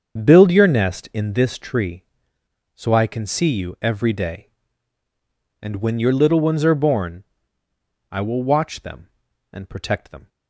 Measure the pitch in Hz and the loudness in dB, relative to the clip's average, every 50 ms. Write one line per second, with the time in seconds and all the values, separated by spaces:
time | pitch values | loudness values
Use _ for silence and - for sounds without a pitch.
0 | _ _ _ 113 107 123 156 180 196 180 175 196 202 190 143 113 98 90 - - | _ _ _ -2 4 8 8 10 8 8 6 4 4 4 4 2 0 0 -4 -8
1 | - - - 110 107 104 98 123 127 123 - - - - - 123 104 87 87 92 | -16 -10 -8 -6 -6 -4 0 0 -2 -2 -2 -12 -14 -6 -4 -4 -4 -4 -8 -12
2 | _ _ _ _ _ _ _ _ _ _ _ _ _ _ _ _ - 117 110 110 | _ _ _ _ _ _ _ _ _ _ _ _ _ _ _ _ -2 2 2 2
3 | 113 110 - 117 107 98 - - 170 165 127 98 90 87 - _ - 113 113 98 | 2 0 -4 -8 -8 -8 -4 -2 -2 -2 -2 -2 -6 -8 -8 _ -4 -4 -4 0
4 | 120 117 107 104 95 82 85 - _ _ _ _ _ _ _ _ _ _ _ _ | -2 -2 -2 -2 -6 -6 -8 -12 _ _ _ _ _ _ _ _ _ _ _ _
5 | _ _ _ _ _ _ _ _ _ _ _ _ - 107 101 98 104 113 113 117 | _ _ _ _ _ _ _ _ _ _ _ _ -10 -10 -8 -4 -4 -2 -2 0
6 | 113 123 131 135 147 151 165 165 156 160 160 156 147 160 160 143 143 151 135 104 | 0 0 2 2 2 2 2 2 0 0 -2 0 0 0 0 2 0 0 0 -2
7 | 90 85 85 92 - _ _ _ _ _ _ _ _ _ _ _ _ _ _ _ | -4 -6 -10 -14 -20 _ _ _ _ _ _ _ _ _ _ _ _ _ _ _
8 | _ _ 98 98 104 107 120 127 127 131 143 151 160 - - - _ 85 76 - | _ _ -8 -6 -6 -4 -4 -4 -2 0 0 0 -2 -4 -12 -16 _ -14 -16 -16
9 | 90 _ _ _ _ _ _ _ _ _ - 101 95 _ - 92 - - 92 - | -20 _ _ _ _ _ _ _ _ _ -16 -16 -16 _ -14 -14 -4 -4 -4 -6
10 | _ - - 71 - _ _ _ _ | _ -20 -20 -20 -20 _ _ _ _